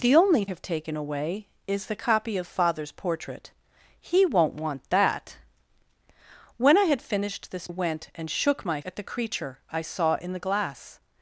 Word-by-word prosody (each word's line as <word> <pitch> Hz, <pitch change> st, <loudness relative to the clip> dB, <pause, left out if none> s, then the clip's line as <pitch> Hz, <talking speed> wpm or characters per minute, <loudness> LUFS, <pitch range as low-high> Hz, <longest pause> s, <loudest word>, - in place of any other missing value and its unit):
The 245 Hz, +3 st, +6 dB
only 330 Hz, -, +7 dB
have 190 Hz, -4 st, -8 dB
taken 155 Hz, -3 st, -4 dB
away 150 Hz, +7 st, -4 dB, 0.2 s
is 200 Hz, +1 st, -2 dB
the 215 Hz, +3 st, -5 dB
copy 220 Hz, -3 st, +2 dB
of 180 Hz, -1 st, -3 dB
father's 165 Hz, -5 st, 0 dB
portrait. 170 Hz, -4 st, -5 dB, 0.5 s
He 380 Hz, +2 st, +4 dB
won't 175 Hz, -, +3 dB
want 150 Hz, -3 st, -5 dB
that! 195 Hz, +2 st, +2 dB, 1.2 s
When 280 Hz, +8 st, +7 dB
I 405 Hz, -, +6 dB
had 290 Hz, -8 st, +2 dB
finished 205 Hz, -1 st, -3 dB
this 185 Hz, -1 st, -7 dB
went 170 Hz, -3 st, -4 dB
and 160 Hz, -1 st, -7 dB
shook 285 Hz, -, +1 dB
my 160 Hz, -6 st, -2 dB
at 185 Hz, 0 st, -9 dB
the 205 Hz, -, -8 dB
creature 145 Hz, -, -4 dB
I 160 Hz, 0 st, -2 dB
saw 160 Hz, 0 st, +1 dB
in 180 Hz, +1 st, -7 dB
the 185 Hz, -, -7 dB
glass. 190 Hz, -, -3 dB
185 Hz, 170 wpm, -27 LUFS, 160-215 Hz, 1.2 s, only